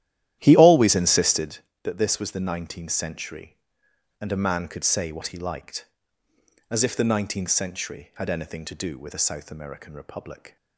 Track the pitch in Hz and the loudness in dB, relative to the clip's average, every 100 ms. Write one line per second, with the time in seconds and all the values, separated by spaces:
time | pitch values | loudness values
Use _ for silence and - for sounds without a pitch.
0 | _ _ _ _ - 156 165 160 107 95 | _ _ _ _ 8 10 10 10 6 4
1 | 87 - - - 78 - _ _ - 87 | 4 2 2 0 -4 -10 _ _ -10 -2
2 | 107 - 101 95 92 87 85 - 82 - | -2 -2 -4 -4 -4 -6 -8 -12 -6 -4
3 | 80 76 - 78 85 _ _ _ _ _ | -4 -8 -12 -12 -16 _ _ _ _ _
4 | _ _ 101 95 98 87 87 87 - - | _ _ -4 -2 0 -2 -4 -4 -2 -2
5 | 85 80 - 90 87 76 - - - _ | -4 -8 -12 -8 -8 -8 -12 -16 -16 _
6 | _ _ _ _ _ _ _ 117 120 - | _ _ _ _ _ _ _ -2 -2 0
7 | 113 107 98 101 90 - 92 87 - - | 0 0 -2 -6 -4 -4 -4 -8 -10 -12
8 | 76 - 95 85 78 80 80 76 95 67 | -16 -10 -6 -6 -6 -10 -12 -8 -8 -8
9 | 73 - - 76 - 78 73 67 - 76 | -12 -4 -4 -4 -12 -12 -12 -14 -14 -16
10 | - 92 - - - _ _ | -14 -14 -14 -16 -18 _ _